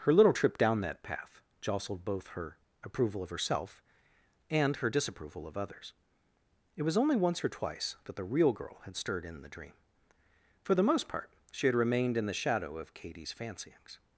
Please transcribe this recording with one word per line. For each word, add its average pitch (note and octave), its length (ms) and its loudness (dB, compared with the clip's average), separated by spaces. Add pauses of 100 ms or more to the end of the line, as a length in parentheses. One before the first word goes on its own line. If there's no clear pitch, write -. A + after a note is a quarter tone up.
Her D3 120 4
little F#3+ 200 10
trip - 240 2
down A2 240 4
that E2 220 -4
path - 400 -10 (180)
jostled G2 420 -4
both G2 260 -4
her E2 280 -8 (260)
approval G#2 380 -2
of F2+ 80 -6
herself F2 540 -4 (680)
and D3 260 2
her B2 140 0
disapproval F2+ 580 -4
of D#2+ 120 -8
others. - 340 -8 (880)
It D#3+ 60 -4
was D#3+ 140 2
only C#4 200 4
once F3 260 2
or C3+ 60 0
twice - 560 -6
that F#2+ 100 -10
the G2+ 80 -6
real B2+ 300 4
girl - 320 -8
had F#2+ 100 -12
stirred F2+ 300 -4
in E2 160 -12
the C#2+ 80 -16
dream. D2+ 240 -14 (920)
For G3+ 100 0
the F#3 140 4
most D4+ 220 2
part - 220 -8 (200)
she - 160 0
had B2 80 4
remained A#2+ 420 2
in G#2+ 100 0
the G2 60 -2
shadow F2+ 440 -2
of D#2+ 160 -10
Katie's E2+ 400 -12
fancyings. - 680 -14 (180)